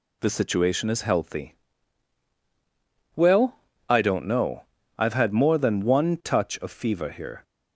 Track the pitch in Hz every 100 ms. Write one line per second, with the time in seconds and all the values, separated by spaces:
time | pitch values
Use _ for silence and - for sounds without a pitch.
0 | _ _ 110 - 98 90 90 90 110 113
1 | 113 90 76 78 71 _ _ _ _ _
2 | _ _ _ _ _ _ _ _ _ _
3 | _ - 175 196 247 _ _ _ - 120
4 | 101 92 73 123 85 60 _ _ _ -
5 | 113 117 110 107 147 160 127 104 107 131
6 | 170 170 - 120 101 - 92 - 117 92
7 | 76 - 73 57 _ _ _